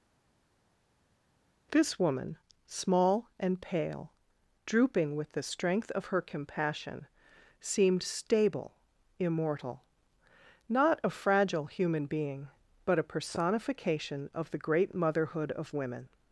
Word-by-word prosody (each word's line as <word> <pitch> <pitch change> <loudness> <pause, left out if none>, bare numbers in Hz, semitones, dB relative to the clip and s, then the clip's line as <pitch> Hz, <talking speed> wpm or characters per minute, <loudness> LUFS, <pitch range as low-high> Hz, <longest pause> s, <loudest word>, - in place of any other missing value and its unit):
This 300 -7 +4
woman, 170 +1 0 0.3
small 190 +4 +3
and 185 -2 -1
pale, 75 -2 -4 0.5
drooping 215 - +3
with 150 0 -6
the 150 - -3
strength 185 - -1
of 195 - -4
her 185 - +1
compassion, 150 -2 -5 0.5
seemed 185 -3 +3
stable, 215 0 +1 0.5
immortal, 160 -7 -2 0.9
not 280 +7 +5
a 210 - +3
fragile 190 -4 +3
human 160 -3 -1
being, 145 -2 -4 0.4
but 180 -2 +4
a 160 - +3
personification 170 - -2
of 165 -2 -5
the 165 - -4
great 160 +6 +2
motherhood 160 -2 0
of 160 -2 -8
women. 130 -2 -5
165 Hz, 105 wpm, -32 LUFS, 150-195 Hz, 0.9 s, not